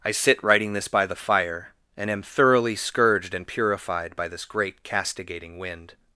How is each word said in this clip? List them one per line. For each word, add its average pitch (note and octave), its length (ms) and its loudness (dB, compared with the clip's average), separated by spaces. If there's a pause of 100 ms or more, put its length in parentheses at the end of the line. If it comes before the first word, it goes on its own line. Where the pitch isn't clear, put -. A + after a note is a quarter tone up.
I G#2+ 60 -2
sit - 340 2
writing G#2+ 300 4
this G2+ 140 -4
by G2 180 2
the F#2+ 100 -8
fire F2 580 -2 (220)
and G#2 140 -6
am G2+ 140 -2
thoroughly B2 520 4
scourged G2 600 0
and F2+ 100 -8
purified F#2+ 720 -4
by E2+ 120 -6
this E2+ 180 -12
great G2+ 380 -4
castigating F2 760 -6
wind... E2+ 340 -12 (220)